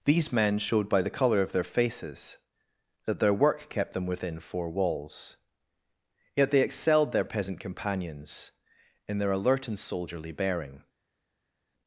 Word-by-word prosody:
These 150 -2 +5
men 105 -3 +3
showed 105 0 +1
by 95 -3 +3
the - - -4
colour 120 -7 +2
of 95 - -2
their 90 -2 0
faces 120 -1 -1 0.7
that - - -3
their 105 -1 +4
work 150 +6 +1
kept 100 - -3
them 90 -1 -4
within 90 -2 -5
four 85 +1 -6
walls, 85 -5 -2 1.0
yet 140 -1 +4
they 140 -2 +6
excelled 155 0 +4
their - - +1
peasant 95 -4 -4
companions 90 -6 -1 0.5
in 105 0 -4
their 100 -1 0
alert 130 +8 +1
and 105 -3 -4
soldierly 85 -5 -1
bearing. 85 -7 -4
100 Hz, 145 wpm, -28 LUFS, 90-120 Hz, 1.0 s, they